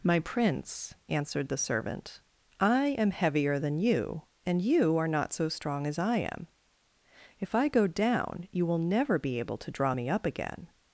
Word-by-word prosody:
"My 175 -2 +5
prince," 210 +5 -1
answered 145 -2 -2
the 135 - -2
servant, 120 -5 -3 0.4
"I 245 +8 +4
am 215 -3 +3
heavier 150 -6 +1
than 150 +1 -1
you, 195 -5 +1 0.2
and 180 0 +1
you 215 - +4
are 160 0 +1
not 150 -2 0
so 160 -1 0
strong 145 -2 -4
as 150 +2 -3
I 230 +7 +2
am. - - -5 0.9
If 195 0 -7
I 250 +6 +4
go 235 -8 +4
down 195 -2 -1
you 180 -3 0
will 170 0 +1
never 200 +12 +2
be 130 -4 -3
able 120 - -5
to - - -10
draw 135 -1 +1
me 125 +1 -4
up 210 +4 0
again. - - -5
170 Hz, 180 wpm, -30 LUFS, 145-210 Hz, 0.9 s, My